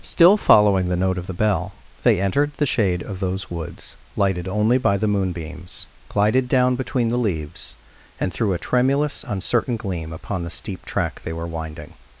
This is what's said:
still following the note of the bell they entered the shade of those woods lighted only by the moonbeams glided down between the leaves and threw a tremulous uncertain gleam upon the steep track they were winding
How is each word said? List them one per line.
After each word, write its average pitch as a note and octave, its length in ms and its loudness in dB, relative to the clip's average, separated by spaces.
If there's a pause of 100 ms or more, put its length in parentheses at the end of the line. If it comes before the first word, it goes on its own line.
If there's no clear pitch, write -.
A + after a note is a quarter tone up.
still F3+ 320 6
following G#2 500 4
the F2+ 120 0
note F#2 220 0
of F2 80 -6
the F2+ 80 -6
bell F#2 500 -2 (200)
they G#2 180 4
entered C#3 320 0
the D3 120 0
shade F#2 380 0
of F#2+ 180 -6
those F#2+ 300 -2
woods E2 480 -6 (160)
lighted F#2+ 320 0
only G#2+ 300 2
by A2+ 220 2
the G#2+ 100 2
moonbeams F2 800 -2 (220)
glided A2 380 2
down B2+ 280 2
between A#2+ 320 -2
the A#2 80 0
leaves E2+ 600 -2 (440)
and F2+ 100 0
threw G#2 220 0
a F2 60 0
tremulous C#3 680 0
uncertain A2+ 540 0
gleam E2+ 340 -4
upon F2 300 -4
the E2+ 80 -4
steep - 340 -4
track - 380 -4
they E2 100 -4
were E2 160 -4
winding D#2 480 -8 (240)